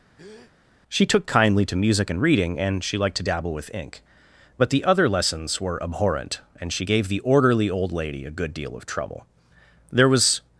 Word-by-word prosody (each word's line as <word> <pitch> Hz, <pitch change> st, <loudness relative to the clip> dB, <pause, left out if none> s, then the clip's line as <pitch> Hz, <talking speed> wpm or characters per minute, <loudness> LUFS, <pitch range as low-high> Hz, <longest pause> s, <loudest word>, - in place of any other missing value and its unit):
She 200 Hz, -, +3 dB
took 200 Hz, 0 st, +2 dB
kindly 100 Hz, -, +4 dB
to 90 Hz, -, -6 dB
music 105 Hz, +1 st, +1 dB
and 85 Hz, -, -4 dB
reading, 120 Hz, -, +2 dB
and 95 Hz, -1 st, -2 dB
she 105 Hz, -, -2 dB
liked 100 Hz, -2 st, -1 dB
to -, -, -3 dB
dabble 85 Hz, -3 st, -3 dB
with 75 Hz, -1 st, -11 dB
ink; -, -, -12 dB, 0.5 s
but 125 Hz, 0 st, +2 dB
the 135 Hz, 0 st, +1 dB
other 190 Hz, +1 st, +4 dB
lessons 85 Hz, -3 st, -1 dB
were 90 Hz, -3 st, -5 dB
abhorrent, 85 Hz, -1 st, -3 dB, 0.2 s
and 85 Hz, -1 st, -6 dB
she 95 Hz, -, -3 dB
gave 105 Hz, +2 st, 0 dB
the 100 Hz, 0 st, -3 dB
orderly 125 Hz, -5 st, +3 dB
old 95 Hz, -2 st, -3 dB
lady 75 Hz, -5 st, -7 dB
a 75 Hz, -, -12 dB
good 80 Hz, -1 st, -7 dB
deal 75 Hz, -4 st, -9 dB
of -, -, -15 dB
trouble. -, -, -8 dB, 0.7 s
There 130 Hz, +2 st, +6 dB
was 130 Hz, -4 st, +5 dB
95 Hz, 195 wpm, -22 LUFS, 85-120 Hz, 0.7 s, There